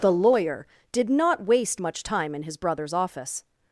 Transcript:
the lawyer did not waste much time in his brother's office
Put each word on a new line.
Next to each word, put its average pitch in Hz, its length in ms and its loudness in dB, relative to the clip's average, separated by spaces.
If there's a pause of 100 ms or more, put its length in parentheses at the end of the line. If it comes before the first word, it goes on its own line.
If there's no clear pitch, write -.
the 202 100 6
lawyer 180 540 2 (280)
did 233 160 0
not 302 360 2
waste 208 360 2
much 170 240 -6
time 160 320 -4
in 151 80 -8
his 156 120 -10
brother's 151 380 -4
office 175 500 -4 (280)